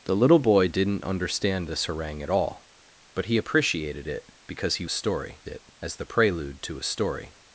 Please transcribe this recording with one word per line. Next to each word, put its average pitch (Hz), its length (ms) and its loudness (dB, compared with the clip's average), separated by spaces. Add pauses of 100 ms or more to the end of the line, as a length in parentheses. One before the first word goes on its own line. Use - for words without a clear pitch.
The 95 100 2
little 135 240 8
boy 104 280 6
did 95 220 0
n't 101 140 -2
understand 92 640 -2
this 80 180 -4
harangue 76 380 -6
at 73 60 -6
all, - 380 0 (460)
but 92 120 -2
he 113 120 2
appreciated 78 720 -2
it 73 200 -6 (200)
because 87 280 -2
he 90 140 -6
story - 580 -4
it - 160 -12 (180)
as - 160 -8
the 90 100 -8
prelude 82 560 2
to 78 160 -8
a 64 40 -8
story. - 500 -4 (220)